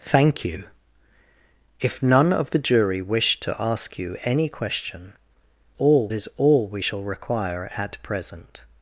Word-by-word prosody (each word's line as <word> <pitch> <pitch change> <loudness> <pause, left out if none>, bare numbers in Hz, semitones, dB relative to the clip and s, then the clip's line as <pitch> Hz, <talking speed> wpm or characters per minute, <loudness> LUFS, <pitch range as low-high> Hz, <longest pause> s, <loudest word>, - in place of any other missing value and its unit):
"Thank 150 -1 +4
you; - - -6 1.1
if - - -3
none 130 +7 +6
of 160 -7 -2
the 160 - +2
jury 110 -9 +2
wish 110 +5 +2
to - - -4
ask 115 0 -2
you 90 0 -7
any 150 +6 +1
question, 100 -6 -6 0.6
all 140 -6 +4
is 105 -2 -5
all 140 -6 +4
we 100 -1 -8
shall 100 +1 -2
require 95 -2 -5
at 100 0 -7
present." - - -9
115 Hz, 145 wpm, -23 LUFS, 100-140 Hz, 1.1 s, none